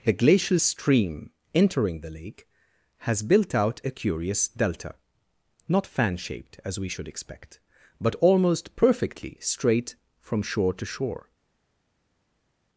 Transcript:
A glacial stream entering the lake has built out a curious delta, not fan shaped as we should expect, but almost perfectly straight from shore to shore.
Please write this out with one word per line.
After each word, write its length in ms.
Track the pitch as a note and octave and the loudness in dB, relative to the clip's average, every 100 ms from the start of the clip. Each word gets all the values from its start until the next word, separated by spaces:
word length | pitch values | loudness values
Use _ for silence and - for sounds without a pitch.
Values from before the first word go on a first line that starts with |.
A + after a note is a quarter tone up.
A 60 | - | 0
glacial 480 | G2 B2 F#3+ - F3 | 2 4 4 2 0
stream 720 | - - - C3+ F#2 D#2 - _ _ | 0 -2 2 2 2 -4 -12 _ _
entering 460 | E3+ G3 C#3+ G2+ E2 | 2 2 2 -2 -4
the 100 | D#2+ | -10
lake 380 | D#2+ F2 - _ _ _ _ _ _ | -12 -14 -16 _ _ _ _ _ _
has 220 | - G#2 | -4 -4
built 320 | G#2 G#3 G3 | 2 2 4
out 280 | A#2 G#2 - | 0 0 -2
a 80 | C3 | -8
curious 560 | - G#2 D#2+ F2 G2+ - | -4 -2 -2 -2 -2 -4
delta, 480 | - G#2 - - - _ _ _ _ _ _ - | -2 -2 -2 -12 -16 _ _ _ _ _ _ -2
not 180 | F#3 - | -2 -2
fan 300 | - G#2+ F2+ | -2 -2 -2
shaped 440 | - A#1+ - - | -8 -10 -12 -10
as 160 | G2+ G2 | -8 -6
we 80 | F#2+ | -6
should 200 | - D#2 | -8 -10
expect, 520 | - - - - - _ _ _ _ | -12 -14 -18 -20 -20 _ _ _ _
but 160 | A2 - | -2 4
almost 600 | F3 F#3+ F3+ D#3+ - - | 4 6 4 0 -4 2
perfectly 600 | C4 - - - - - | 4 4 -2 -6 -14 -10
straight 540 | - - B2 A#2 A#2+ - _ _ | -8 -2 2 2 -2 -18 _ _
from 200 | - G#2+ | -6 -4
shore 320 | G2 - F#2 | -4 0 -2
to 120 | F2+ - | -2 -10
shore. 440 | - C3 - _ _ _ _ _ _ _ _ _ _ _ _ _ _ _ | -6 -6 -8 _ _ _ _ _ _ _ _ _ _ _ _ _ _ _